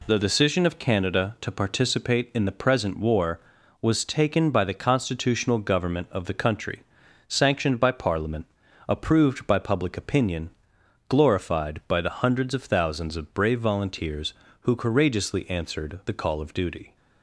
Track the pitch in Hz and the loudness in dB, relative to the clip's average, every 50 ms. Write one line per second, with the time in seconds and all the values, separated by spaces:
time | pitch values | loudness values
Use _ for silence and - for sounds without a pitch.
0 | - - 110 101 101 95 - - 147 147 - 180 175 170 - - - - 113 101 | 2 2 2 2 2 2 2 2 2 2 2 2 0 0 0 -2 0 0 2 2
1 | 95 92 87 95 92 101 113 _ - - - - 101 98 - - 127 120 - - | 2 2 2 0 0 0 -6 _ -10 -10 -4 -4 -4 -4 0 -2 0 0 0 -2
2 | - - 123 120 120 - - 117 101 95 - _ - 127 131 123 104 98 90 85 | 0 0 0 0 -2 -4 -2 -2 -2 -2 -4 _ 2 2 2 2 0 -4 -4 -2
3 | 98 117 117 98 85 82 85 - _ - _ _ _ _ _ _ - 113 113 - | 0 2 2 2 2 0 -2 -6 _ -20 _ _ _ _ _ _ 0 0 0 0
4 | - - - 151 156 147 - 165 165 156 127 110 98 92 98 - - 131 127 131 | -2 -4 0 0 0 2 2 2 2 4 4 2 2 2 -2 -2 2 2 2 2
5 | - - 127 - - 127 120 - - 123 120 113 101 - 98 90 87 87 87 87 | 0 -6 -6 -2 0 0 0 0 2 0 0 0 2 0 0 0 0 -2 -4 -4
6 | 85 - - 95 87 - 98 - - 120 107 - - - - - - _ _ _ | -6 -6 -8 -8 -6 -6 -6 0 0 0 0 0 -6 -10 -10 -12 -16 _ _ _
7 | _ - _ _ _ _ - - 147 139 143 143 - 143 127 113 - 127 127 - | _ -20 _ _ _ _ 0 2 2 2 2 2 0 0 2 4 2 2 2 0
8 | - 92 82 80 80 78 78 78 - _ _ _ _ _ _ - - - 104 - | -2 0 0 0 -2 -4 -6 -6 -8 _ _ _ _ _ _ -16 -2 -2 -2 -2
9 | - - 160 160 151 139 123 - - - 101 95 - - 101 90 90 90 - - | 2 2 4 6 6 4 2 -2 0 0 0 0 2 0 -2 0 0 -6 -6 -8
10 | - - - 143 123 98 85 80 82 90 _ _ _ _ _ _ _ _ _ _ | -6 0 2 2 2 2 0 -4 -6 -10 _ _ _ _ _ _ _ _ _ _
11 | _ _ - 139 151 135 101 92 - - 87 80 76 76 78 - _ _ 90 87 | _ _ 4 4 6 6 4 2 0 -2 -2 -2 -2 -4 -8 -10 _ _ -2 0
12 | 85 87 - - - 127 123 123 131 127 135 127 - - 113 92 85 82 78 78 | 0 -2 -4 0 0 0 0 0 -2 -4 -4 -6 -2 0 2 2 2 0 -2 -4
13 | 85 80 78 82 78 - _ - 98 110 127 120 113 110 101 101 101 98 - - | -6 -6 -6 -6 -10 -6 _ 0 0 0 0 0 0 0 0 0 -2 -4 -4 -6
14 | 85 80 76 76 76 - - _ _ - _ _ _ - 123 117 - 117 113 135 | -6 -6 -6 -6 -8 -8 -10 _ _ -20 _ _ _ -2 -2 0 0 0 2 2
15 | 156 151 117 104 95 - - - - - 92 87 82 - - 80 78 76 - 95 | 2 2 2 0 -2 -2 -4 -6 -4 -4 -4 -4 -4 -6 -8 -8 -8 -8 -10 -8
16 | _ - 104 - - 85 78 76 78 78 - - 90 85 - 82 - - _ _ | _ -8 -6 -2 -2 -2 -2 -2 -6 -6 -4 -4 -4 -4 -4 -8 -16 -18 _ _
17 | _ _ _ _ | _ _ _ _